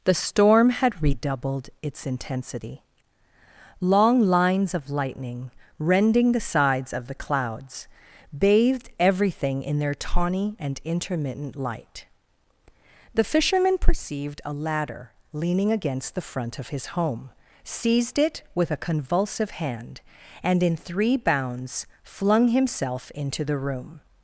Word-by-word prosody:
The 185 Hz, -, +5 dB
storm 220 Hz, +7 st, +6 dB
had 245 Hz, -9 st, 0 dB
redoubled 135 Hz, -1 st, -2 dB
its 145 Hz, -1 st, -7 dB
intensity; 130 Hz, 0 st, -7 dB, 1.0 s
long 215 Hz, +6 st, +5 dB
lines 185 Hz, +1 st, +3 dB
of 150 Hz, -6 st, -4 dB
lightning, 130 Hz, -3 st, -5 dB, 0.3 s
rending 215 Hz, +9 st, +4 dB
the 240 Hz, -, +2 dB
sides 135 Hz, -, +1 dB
of 125 Hz, 0 st, -5 dB
the 135 Hz, -, -8 dB
clouds, 135 Hz, -2 st, -5 dB, 0.5 s
bathed 225 Hz, -, +4 dB
everything 180 Hz, -7 st, +2 dB
in 145 Hz, +2 st, -3 dB
their 145 Hz, -1 st, 0 dB
tawny 185 Hz, +7 st, -2 dB
and 140 Hz, -3 st, -6 dB
intermittent 150 Hz, -5 st, -4 dB
light. 125 Hz, -4 st, -8 dB, 1.1 s
The 225 Hz, -1 st, +3 dB
fisherman 375 Hz, -, +3 dB
perceived 145 Hz, -, -3 dB
a 145 Hz, -, -5 dB
ladder 145 Hz, -6 st, -4 dB, 0.2 s
leaning 175 Hz, +6 st, 0 dB
against 150 Hz, -12 st, -2 dB
the 185 Hz, -, -3 dB
front 120 Hz, -6 st, -7 dB
of 130 Hz, -, -9 dB
his 140 Hz, -4 st, -6 dB
home, 135 Hz, -6 st, -3 dB, 0.3 s
seized 235 Hz, +2 st, 0 dB
it 305 Hz, +2 st, +2 dB
with 175 Hz, -2 st, 0 dB
a 150 Hz, -, -1 dB
convulsive 175 Hz, -, -1 dB
hand, 120 Hz, -8 st, -7 dB, 0.4 s
and 180 Hz, 0 st, +2 dB
in 165 Hz, -2 st, +2 dB
three 210 Hz, -, 0 dB
bounds 130 Hz, -, -2 dB, 0.2 s
flung 215 Hz, +4 st, +3 dB
himself 230 Hz, -, -1 dB
into 145 Hz, +1 st, -4 dB
the 145 Hz, -1 st, -1 dB
room. 140 Hz, +3 st, -6 dB
155 Hz, 125 wpm, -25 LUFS, 135-205 Hz, 1.1 s, storm